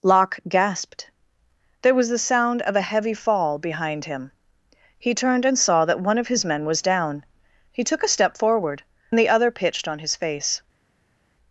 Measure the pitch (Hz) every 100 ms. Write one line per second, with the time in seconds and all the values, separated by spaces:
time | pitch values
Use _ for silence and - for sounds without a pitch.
0 | 190 190 185 - 175 185 202 175 - -
1 | - _ _ _ _ _ _ _ 247 254
2 | 233 240 - 247 240 240 - 202 180 214
3 | 220 214 - 208 160 147 170 156 160 151
4 | 151 135 131 _ _ _ _ _ _ _
5 | 240 240 254 254 262 262 - 165 160 -
6 | 190 226 233 247 175 151 151 160 185 185
7 | 156 147 - _ _ _ _ - 240 311
8 | 427 - 190 - 220 226 165 143 _ _
9 | _ 226 226 226 240 233 175 - 170 151
10 | 156 - 165 147 - - _ _ _ _
11 | _ _ _ _ _